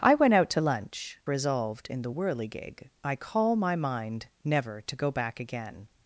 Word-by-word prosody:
I 275 - +10
went 290 -6 +7
out 185 -4 +7
to 160 - +3
lunch, 135 -9 -2
resolved 135 -5 -1
in 130 -2 -5
the 120 - -4
whirligig 120 - -5 0.2
I 140 -1 0
call 220 +9 +2
my 180 -5 +2
mind 120 -6 -3 0.2
never 135 -8 0
to 140 - -6
go 145 +1 0
back 120 -3 -3
again. 115 -5 -9
135 Hz, 180 wpm, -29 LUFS, 115-165 Hz, 0.2 s, I